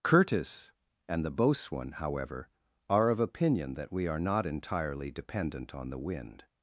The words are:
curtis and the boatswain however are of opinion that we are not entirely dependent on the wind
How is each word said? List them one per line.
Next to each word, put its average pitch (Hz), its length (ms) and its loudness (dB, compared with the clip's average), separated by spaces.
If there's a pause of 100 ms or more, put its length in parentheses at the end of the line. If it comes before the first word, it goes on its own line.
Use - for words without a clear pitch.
curtis - 680 4 (360)
and 82 160 0
the 78 60 0
boatswain 71 640 0
however 67 560 -6 (400)
are 107 200 4
of 113 100 2
opinion 107 560 2
that 71 160 -8
we 90 160 0
are 80 120 0
not 98 280 0
entirely 73 640 -4
dependent 71 640 -6
on 65 160 -8
the 65 80 -6
wind 65 460 -8 (180)